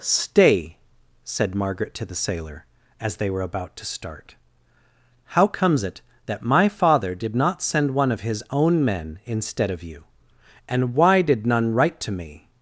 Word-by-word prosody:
"Stay!" 80 0 +4 0.5
said 100 -3 -2
Margaret 95 -2 -3
to - - -7
the - - -13
sailor 80 -3 -5 0.3
as 110 -2 -5
they 105 - -2
were 95 0 -3
about 90 -1 -7
to - - -12
start. - - -9 0.9
"How 180 +8 +4
comes 185 - +1
it 95 0 -7 0.2
that 105 -1 -6
my 180 - +4
father 155 - +2
did 110 +4 -6
not 175 +7 +1
send 145 -3 +1
one 135 -2 +1
of 110 - -4
his 110 -1 -4
own 155 +3 +2
men 85 -6 -4
instead 110 -3 -3
of 90 -2 -7
you, 80 -4 -14 0.6
and 125 0 -1
why 185 +6 +6
did 140 -9 +1
none 115 -1 +2
write 145 +8 +2
to 105 - -5
me?" 80 -5 -11
115 Hz, 170 wpm, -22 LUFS, 95-145 Hz, 0.9 s, why